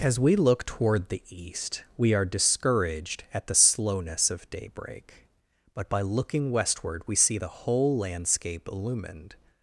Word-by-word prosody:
As 130 -4 0
we 145 +9 +4
look 125 -11 +2
toward 110 -5 -2
the 95 - -7
east, 90 0 -8
we 115 -2 +1
are 100 -2 +1
discouraged 90 - 0
at - - -6
the - - -7
slowness 95 -6 +5
of - - -12
daybreak; - - -15 0.5
but - - -9
by 100 - -2
looking 130 +8 -3
westward 90 -7 -2
we 105 - -6
see 110 +2 +5
the 90 -5 -10
whole 130 +3 +1
landscape 85 -3 -3
illumined. 100 -5 -9
100 Hz, 150 wpm, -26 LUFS, 90-125 Hz, 0.5 s, slowness